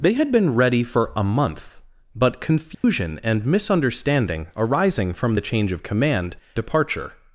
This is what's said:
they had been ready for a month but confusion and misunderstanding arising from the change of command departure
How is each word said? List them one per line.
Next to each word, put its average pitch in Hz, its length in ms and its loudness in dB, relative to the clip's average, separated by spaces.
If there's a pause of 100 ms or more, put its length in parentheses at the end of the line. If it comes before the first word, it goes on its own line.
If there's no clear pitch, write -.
they 175 120 4
had 285 180 0
been 196 240 2
ready 120 280 4
for 117 320 0
a 107 80 0
month 101 560 -2 (360)
but 123 260 0
confusion 156 800 0
and 110 240 0
misunderstanding 135 1000 0 (100)
arising 117 560 0
from 117 220 0
the 104 80 0
change 104 320 -2
of 82 100 -6
command 104 540 -2 (160)
departure 110 640 -4 (200)